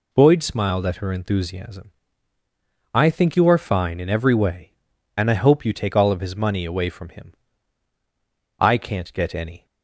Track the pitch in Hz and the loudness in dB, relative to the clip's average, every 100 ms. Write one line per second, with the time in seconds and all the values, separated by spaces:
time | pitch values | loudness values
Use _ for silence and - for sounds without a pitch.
0 | _ - 147 170 - 113 101 92 92 90 | _ 4 6 4 -2 -4 -2 -2 -4 -4
1 | 98 92 90 101 87 92 95 98 - _ | -6 -6 -2 -2 -2 -10 -14 -16 -20 _
2 | _ _ _ _ _ _ _ _ _ 113 | _ _ _ _ _ _ _ _ _ 2
3 | 160 - 175 175 170 170 - 95 87 85 | 2 2 0 4 4 2 2 -2 -2 -6
4 | 90 110 131 117 98 87 80 _ _ _ | -4 0 2 2 0 -2 -18 _ _ _
5 | _ - 107 107 131 147 113 - 101 107 | _ -4 -2 2 2 2 0 -4 -2 2
6 | 101 92 90 92 107 98 85 90 90 - | 2 0 -6 -4 -4 -4 -6 -4 -4 -6
7 | 85 - - _ _ _ _ _ _ _ | -16 -16 -20 _ _ _ _ _ _ _
8 | _ _ _ _ _ _ 104 120 - 98 | _ _ _ _ _ _ 2 2 -4 -8
9 | 90 - 85 82 80 85 _ _ | -8 -6 -6 -6 -10 -14 _ _